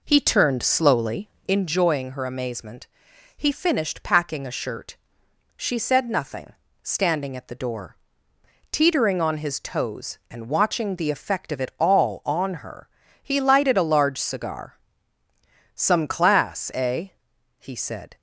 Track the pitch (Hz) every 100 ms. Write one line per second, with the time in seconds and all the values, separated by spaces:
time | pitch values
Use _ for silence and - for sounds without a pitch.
0 | - 294 - 214 151 127 - - 156 123
1 | 113 123 214 _ - 196 180 170 175 143
2 | 131 135 131 127 127 120 110 123 - _
3 | _ _ _ - 294 - 359 214 156 -
4 | - 185 175 147 135 - - 113 - -
5 | _ _ _ _ _ _ - 240 - 254
6 | 240 190 139 95 73 _ _ _ - -
7 | 185 156 139 127 - 120 123 113 - _
8 | _ _ _ _ _ _ _ - 320 320
9 | 220 185 160 156 151 139 - 165 120 104
10 | - - _ 120 113 156 214 - 208 185
11 | 151 143 - 190 - 135 131 _ 170 196
12 | 120 98 131 160 190 175 - - - _
13 | _ _ - 277 269 269 277 208 165 151
14 | 143 131 - 127 107 67 - _ _ _
15 | _ _ _ _ _ _ _ - - 170
16 | 151 - 175 202 107 - - - 127 131
17 | 190 _ _ _ _ _ - 127 - 107
18 | 85 -